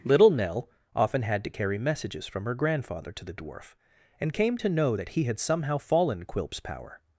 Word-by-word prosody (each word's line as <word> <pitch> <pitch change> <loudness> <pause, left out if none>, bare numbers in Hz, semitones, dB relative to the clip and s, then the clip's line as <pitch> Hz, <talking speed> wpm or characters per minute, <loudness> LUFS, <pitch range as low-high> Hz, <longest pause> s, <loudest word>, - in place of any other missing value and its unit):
Little 210 +11 +9
Nell 95 - -2 0.3
often 135 +5 +2
had 105 -3 -1
to - - -6
carry 100 -1 -2
messages 150 +6 -3
from 100 +2 -7
her 120 - -1
grandfather 130 - -2
to - - -12
the - - -10
dwarf, - - -14 0.4
and 155 +1 -2
came 230 +3 +2
to 215 -4 0
know 155 -9 +2
that 95 -4 -4
he 160 - 0
had 115 -5 -2
somehow 155 -2 +1
fallen 155 - +1
Quilp's - - -5
power. - - -12
140 Hz, 200 wpm, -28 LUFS, 105-160 Hz, 0.4 s, Little